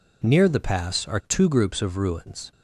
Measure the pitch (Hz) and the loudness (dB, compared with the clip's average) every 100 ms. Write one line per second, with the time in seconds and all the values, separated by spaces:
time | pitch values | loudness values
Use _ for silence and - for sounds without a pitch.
0 | _ _ 110 151 190 135 - 92 87 - | _ _ 2 4 4 2 -2 -4 -2 -6
1 | - 104 _ - 190 131 98 - 101 92 | -4 -6 _ 2 4 4 0 -2 -4 -2
2 | 95 82 - - - _ | -2 -4 -10 -18 -18 _